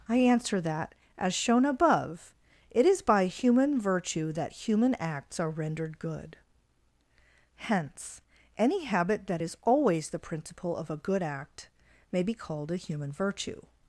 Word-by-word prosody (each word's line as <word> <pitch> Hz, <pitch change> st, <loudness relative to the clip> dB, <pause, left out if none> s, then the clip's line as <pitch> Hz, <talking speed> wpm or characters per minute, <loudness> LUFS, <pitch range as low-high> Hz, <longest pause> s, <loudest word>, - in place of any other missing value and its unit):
I 235 Hz, +2 st, +2 dB
answer 240 Hz, -4 st, +4 dB
that, 160 Hz, -1 st, -4 dB, 0.2 s
As 185 Hz, -2 st, -1 dB
shown 235 Hz, +7 st, +4 dB
above, 275 Hz, -, +2 dB, 0.4 s
it -, -, +4 dB
is 380 Hz, 0 st, +6 dB
by 210 Hz, -, +5 dB
human 255 Hz, +8 st, +3 dB
virtue 180 Hz, -6 st, -1 dB
that 165 Hz, +1 st, -5 dB
human 235 Hz, +3 st, +2 dB
acts 160 Hz, -2 st, -7 dB
are 165 Hz, -3 st, 0 dB
rendered 155 Hz, 0 st, -6 dB
good; 160 Hz, -1 st, -9 dB, 1.2 s
hence, -, -, -4 dB, 0.3 s
any 390 Hz, -5 st, +2 dB
habit 210 Hz, -2 st, 0 dB
that 170 Hz, -4 st, -2 dB
is 165 Hz, +1 st, -6 dB
always 230 Hz, -, +4 dB
the 170 Hz, -3 st, -9 dB
principle 170 Hz, +2 st, -7 dB
of 165 Hz, -, -8 dB
a 155 Hz, -, -4 dB
good 195 Hz, +5 st, -2 dB
act, 145 Hz, -3 st, -8 dB, 0.5 s
may 180 Hz, 0 st, +2 dB
be 230 Hz, -, -2 dB
called 155 Hz, -5 st, -8 dB
a 180 Hz, -, -2 dB
human 150 Hz, -6 st, -7 dB
virtue. 195 Hz, +6 st, -4 dB
180 Hz, 150 wpm, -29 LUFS, 160-235 Hz, 1.2 s, is